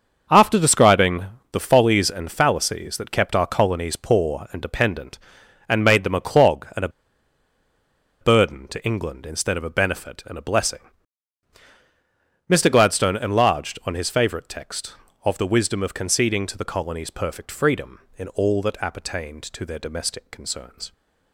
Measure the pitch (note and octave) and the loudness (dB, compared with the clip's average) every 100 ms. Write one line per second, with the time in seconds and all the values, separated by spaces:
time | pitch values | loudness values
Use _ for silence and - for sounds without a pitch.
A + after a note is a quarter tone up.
0 | _ _ _ F3+ - G#3 D#3+ - A2+ F#2+ | _ _ _ 6 6 4 2 6 6 8
1 | F#2 F2 F#2+ A2+ _ F#2+ - C3 A2+ G#2+ | 4 0 -8 -16 _ -8 4 4 6 2
2 | F2+ F#2+ E2+ - D3 E2+ - E2 D#2+ - | 0 -4 -12 0 0 2 -4 -6 -10 -10
3 | G2+ - G#2 G2 F2 - G2+ E2+ E2+ - | -6 -2 0 0 0 0 0 0 -6 -8
4 | - A2 D#2+ C#2+ - F2 D#2+ - A#2 D#2 | 2 2 2 -6 -10 -10 -8 -2 -2 -2
5 | B1+ - _ _ _ _ - A2 G#2+ G#2+ | -12 -20 _ _ _ _ -2 2 6 4
6 | F#2+ F#2 - D3 A#2+ C#2+ - - F#2 _ | 2 -2 2 4 4 4 -10 -8 -8 _
7 | _ _ _ _ _ _ _ _ _ _ | _ _ _ _ _ _ _ _ _ _
8 | _ _ - A2+ G2 C2+ C2 - A#2 A2 | _ _ 2 4 2 -2 -12 -8 -4 -4
9 | E2 C2+ D2 E2 - E2+ E2 F2+ F#2+ F2 | -6 -10 -12 -8 -6 -6 -4 -2 0 -2
10 | D2 - - D#2 E2 G#2 - - _ _ | -10 -18 -14 -12 -2 -2 -2 -10 _ _
11 | _ _ _ _ _ _ _ _ _ _ | _ _ _ _ _ _ _ _ _ _
12 | _ _ _ _ _ F3 D3+ A#2+ G#2+ - | _ _ _ _ _ 2 4 4 4 2
13 | G2 F#2 G2+ G#2 A#2+ D2+ - - - F2 | -2 -2 -2 2 2 0 -8 -10 -8 -6
14 | F2 B2 A#2 E2 _ - - - - - | -4 0 0 -2 _ -16 -12 -12 -12 -20
15 | _ _ G#2 - F#2+ A#2 G#2 G2+ F#2+ - | _ _ -6 -4 0 0 0 -4 -6 -6
16 | F#2 - A#2 G#2 G2 - - G2 E2 E2 | -4 0 0 -2 -6 -8 -8 -6 -6 -8
17 | D#2+ - F2 - - - D3+ C3 - - | -10 -8 -8 -8 -16 -2 -2 -2 -8 -20
18 | _ - F#2 - G2+ G2+ G#2 - F2+ - | _ -14 -8 -2 0 0 -2 -4 -8 -8
19 | - F2+ D2+ D2+ - - E2+ D#2+ - E2 | -10 -10 -10 -14 -16 -12 -10 -10 -8 -8
20 | - - _ - C#2+ - B1+ _ - _ | -8 -12 _ -16 -12 -12 -12 _ -20 _
21 | _ _ _ | _ _ _